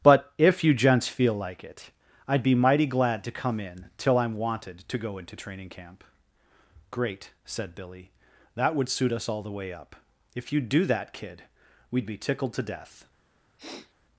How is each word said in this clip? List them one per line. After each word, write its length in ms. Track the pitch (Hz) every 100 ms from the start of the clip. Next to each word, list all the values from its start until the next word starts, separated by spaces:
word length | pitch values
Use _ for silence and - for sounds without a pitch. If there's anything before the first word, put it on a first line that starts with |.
But, 280 | 147 139 - -
if 240 | 165 180
you 100 | 160
gents 340 | 127 131 127 -
feel 280 | - 120
like 280 | 104 92 92
it, 280 | 80 - - _ _ _ -
I'd 140 | 139
be 140 | 117
mighty 320 | 123 127 147 147
glad 360 | 127 123 110
to 80 | 117
come 280 | - 127 110
in 260 | 95 90 90 -
till 180 | 139 123
I'm 180 | 117
wanted 440 | 110 113 113 - 87 -
to 100 | 123
go 220 | 107 95
into 160 | 87
training 340 | 95 - 98 95
camp." 340 | - 87 92 - _ _ _ _ _ _ - _
"Great," 440 | 123 120 95 - _
said 300 | - - 98
Billy; 340 | 85 90 92 92 _ _ _ _
"that 180 | - 131
would 160 | 156 123
suit 240 | - 127
us 160 | 113 -
all 140 | 107
the 80 | 104
way 200 | 101 95
up. 240 | 87 - - _ _ _
If 180 | 123 -
you'd 180 | 147 117
do 160 | 143 180
that, 260 | 110 101
Kid, 300 | - 101 87 - _ _ _ _
we'd 160 | 123 107
be 100 | 104
tickled 380 | - 135 131
to 80 | 123
death." 420 | 104 104 - - - _ _ _ _ _ - - - _ _